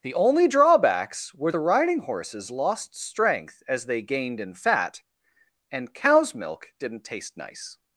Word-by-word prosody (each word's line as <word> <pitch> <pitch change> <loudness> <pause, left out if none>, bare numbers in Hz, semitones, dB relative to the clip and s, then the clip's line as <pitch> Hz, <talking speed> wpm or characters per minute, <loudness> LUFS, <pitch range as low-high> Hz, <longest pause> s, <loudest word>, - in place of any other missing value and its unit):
The 130 -1 -8
only 325 +8 +5
drawbacks 300 +2 +3
were 165 - -3
the 170 - -2
riding 285 - +2
horses 105 - -9
lost 135 +2 -4
strength - - -2
as 130 -2 -3
they 115 -2 -3
gained 125 0 -5
in 95 -4 -10
fat, 230 - -1 0.7
and 130 -3 -8
cow's 300 +2 +4
milk - - -12
didn't - - -10
taste - - -11
nice. - - -14
160 Hz, 150 wpm, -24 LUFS, -, 0.7 s, only